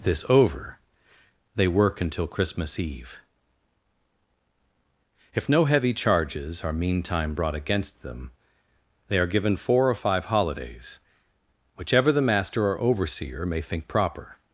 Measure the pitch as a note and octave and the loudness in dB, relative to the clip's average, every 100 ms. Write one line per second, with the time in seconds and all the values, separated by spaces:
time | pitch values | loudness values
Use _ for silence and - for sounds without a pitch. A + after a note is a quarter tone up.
0 | F#2+ D#2+ - C3 A2 D2+ - - _ _ | 0 -2 4 6 6 0 -14 -20 _ _
1 | _ _ _ _ _ - F#2 F2 G#2 - | _ _ _ _ _ 0 2 4 2 2
2 | E2+ - E2 - F2+ - D#2 - E2 C2 | -6 -4 -6 -2 -4 -2 -6 -6 -8 -8
3 | A#1+ - _ _ _ _ _ _ _ _ | -14 -20 _ _ _ _ _ _ _ _
4 | _ _ _ _ _ _ _ _ _ _ | _ _ _ _ _ _ _ _ _ _
5 | _ _ _ - - D3+ D3 C#3+ B2 A2+ | _ _ _ -6 2 2 4 4 2 0
6 | A2+ F2 D2+ D2 D2 E2+ E2 D#2+ F2+ F2+ | 2 2 2 -6 -8 -6 -4 -2 0 -2
7 | - E2+ D#2 D2+ D#2+ D2+ D2+ G2+ - - | -2 -4 -2 -2 -4 -4 -2 -4 -4 -12
8 | C2+ B1 B1 _ _ _ _ _ _ _ | -14 -12 -14 _ _ _ _ _ _ _
9 | _ G2 F2+ G#2 G#2 F#2+ - B2 C3 A#2 | _ 0 2 2 0 -2 2 4 4 0
10 | G#2 F#2+ F2 G#2+ E2+ C#2+ B1 A1+ - - | 0 -2 0 0 0 -4 -10 -14 -16 -18
11 | _ _ _ _ _ _ _ - F2+ B2+ | _ _ _ _ _ _ _ -14 2 4
12 | C3+ C#3+ C3 G#2 F#2+ A#2 G#2 F#2 A#2 G#2+ | 4 2 2 2 0 0 0 2 0 2
13 | E2+ - C#2+ - F2 E2 - E2+ - A2 | 0 -4 -8 -6 -4 -4 -4 -6 -2 -2
14 | F#2 - - - _ | 0 -4 -16 -20 _